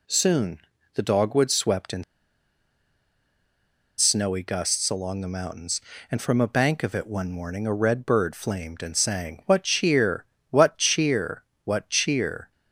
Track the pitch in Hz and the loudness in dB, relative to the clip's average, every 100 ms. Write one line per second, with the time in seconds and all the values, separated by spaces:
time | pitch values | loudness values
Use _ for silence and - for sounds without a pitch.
0 | _ - 190 165 98 78 _ _ _ - | _ 0 2 2 0 -6 _ _ _ -4
1 | 107 101 107 135 131 - 117 95 - 92 | 2 2 4 2 2 2 0 -2 -2 -10
2 | - _ _ _ _ _ _ _ _ _ | -10 _ _ _ _ _ _ _ _ _
3 | _ _ _ _ _ _ _ _ _ - | _ _ _ _ _ _ _ _ _ 0
4 | - 110 101 92 90 92 85 - - 95 | 0 2 0 -2 -4 -4 -2 -2 -2 -4
5 | 92 98 92 92 90 - 87 - - - | -4 -6 -6 -6 -8 -10 -8 -8 -10 -20
6 | - 117 - 123 117 131 135 156 107 101 | -8 -6 0 2 2 2 0 0 -2 -4
7 | 107 101 92 90 85 95 110 104 110 123 | -6 -6 -6 -6 -6 -6 -4 0 0 0
8 | 123 113 87 - - 95 82 82 85 82 | 2 2 2 -4 -6 -6 -8 -10 -6 -2
9 | - 98 85 80 - 190 - - 180 143 | -2 -2 -6 -10 2 2 2 0 2 4
10 | 104 85 - _ _ 127 156 - - - | 4 0 -8 _ _ 6 6 6 0 2
11 | 151 120 78 - _ _ - 104 - - | 2 0 -2 -8 _ _ -4 -4 -2 -2
12 | - 139 90 60 - _ _ | 0 0 0 -4 -14 _ _